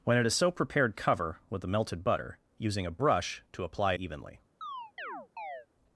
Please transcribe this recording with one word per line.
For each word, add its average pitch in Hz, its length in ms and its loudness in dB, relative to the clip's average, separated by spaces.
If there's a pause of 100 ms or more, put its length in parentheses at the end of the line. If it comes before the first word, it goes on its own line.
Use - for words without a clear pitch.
When 120 140 6
it 120 100 6
is 110 80 4
so 180 160 4
prepared 135 460 2
cover 90 440 0 (100)
with 98 100 -4
the 92 80 -6
melted 92 360 0
butter, 95 340 0 (200)
using 98 280 -2
a 85 60 -4
brush 104 600 0
to 95 120 -6
apply 95 340 2
evenly. 78 420 -8 (1600)